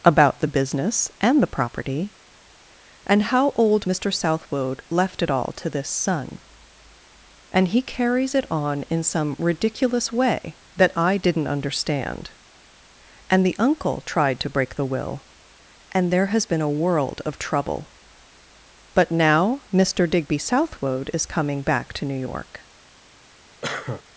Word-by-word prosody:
About 155 -5 +7
the 155 - 0
business 140 - 0
and 250 +6 +5
the - - +2
property, 140 - -4 0.9
and 205 +1 +5
how 255 +5 +3
old 215 -5 +3
Mister 185 +2 -1
Southwode 140 -6 -2
left 185 +1 0
it 165 - 0
all 130 -3 -1
to 165 - -5
this 145 -2 -5
son; - - -2 1.1
and 185 0 +4
he 240 +7 +2
carries 250 +2 0
it 270 -1 +2
on 145 -3 -2
in 165 +2 -2
some 155 -3 0
ridiculous 225 - 0
way 235 -10 0 0.2
that 185 -3 +5
I 175 +4 +3
didn't 175 -5 0
understand; 140 -1 -3 1.0
and 185 0 +5
the 185 - +1
uncle 275 +8 +1
tried 140 -6 +1
to - - -3
break 135 -2 -2
the 140 -2 -1
will, 130 0 -5 0.7
and 180 -1 +1
there 190 +2 +4
has 220 +1 +1
been 165 -2 0
a 150 -1 0
world 155 -2 0
of 155 - -5
trouble; 145 -2 -3 1.0
but 180 -2 +4
now 165 - +3
Mister 185 -1 +4
Digby 155 -3 0
Southwode 140 - -1
is 165 - 0
coming 145 -4 -2
back - - -1
to - - -6
New 135 -1 -4
York." 130 -1 -9
165 Hz, 140 wpm, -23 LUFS, 145-200 Hz, 1.1 s, About